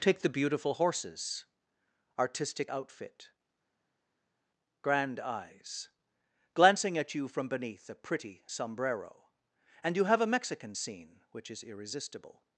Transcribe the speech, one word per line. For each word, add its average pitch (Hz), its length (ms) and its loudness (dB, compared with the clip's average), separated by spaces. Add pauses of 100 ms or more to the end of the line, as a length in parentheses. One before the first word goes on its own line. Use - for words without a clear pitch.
Take 190 200 4
the 170 80 2
beautiful 143 440 0
horses, 151 720 -2 (720)
artistic 131 540 -2
outfit, - 640 -10 (1500)
grand 139 380 0
eyes 98 680 -10 (640)
glancing 185 460 8
at 147 160 -2
you 139 140 -2
from 135 180 -2
beneath 123 420 -6
a 107 60 -12
pretty 107 500 -6
sombrero, 113 800 -4 (580)
and 170 100 0
you 190 100 4
have 220 160 6
a 226 60 4
Mexican 151 480 -2
scene 85 480 -10 (100)
which 113 200 -12
is 110 120 -10
irresistible. 104 760 -12 (160)